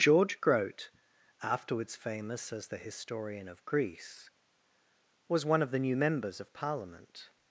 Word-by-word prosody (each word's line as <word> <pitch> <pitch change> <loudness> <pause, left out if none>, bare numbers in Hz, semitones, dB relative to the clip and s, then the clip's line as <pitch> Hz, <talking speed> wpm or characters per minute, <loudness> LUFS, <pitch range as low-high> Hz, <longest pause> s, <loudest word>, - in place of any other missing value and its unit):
George 170 +7 +8
Grote, - - +3 0.5
afterwards 115 0 -1
famous 115 +1 -6
as 105 -2 -7
the - - -7
historian 105 -4 -8
of 85 - -17
Greece, 120 - -2 1.0
was 165 -3 +3
one 155 +1 +5
of 135 -4 +1
the 130 - +2
new 130 -1 +2
members 135 - +1
of 100 - -13
Parliament. 140 - -7
120 Hz, 135 wpm, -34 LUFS, 105-150 Hz, 1.0 s, George